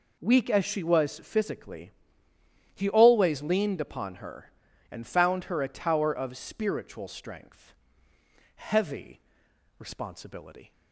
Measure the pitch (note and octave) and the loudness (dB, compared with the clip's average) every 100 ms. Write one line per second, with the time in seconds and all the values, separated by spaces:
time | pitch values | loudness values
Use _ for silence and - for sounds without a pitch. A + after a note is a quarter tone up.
0 | _ _ F3 B3+ - G#3 - G3+ E3 E3 | _ _ 4 4 4 2 2 -4 4 4
1 | D3 - - A3 G#3 A#2+ G2+ E2+ F2 _ | 4 -4 -2 -2 -2 -8 -10 -12 -12 _
2 | _ _ _ _ _ _ _ - G3 A3 | _ _ _ _ _ _ _ -4 0 8
3 | A#3+ A#3 F3+ C#3 D3 F#3 G#3 F#3 C#3+ C3+ | 8 8 2 0 0 0 0 -2 -6 -6
4 | G2 F2+ F#2 A#1+ - _ _ _ _ A2+ | -8 -8 -12 -12 -18 _ _ _ _ -14
5 | A#2 F3 F3+ F#3 - E3+ C3+ - E3+ D#3 | -2 2 2 0 -6 -4 -4 -4 -2 0
6 | D3+ - C3 B2+ - - G#3 D3 G2 - | 0 -2 -6 -10 -16 -6 -4 -4 -8 -12
7 | F#2+ - - E2+ - _ - _ _ _ | -12 -12 -12 -14 -18 _ -20 _ _ _
8 | _ _ _ _ _ _ - G#3+ E3+ B2 | _ _ _ _ _ _ -2 0 0 -8
9 | - - _ _ _ _ _ _ G#2+ - | -12 -20 _ _ _ _ _ _ -16 -10
10 | G#2 F2+ G2 F2+ D#2+ B1+ - _ _ | -10 -10 -14 -14 -14 -20 -20 _ _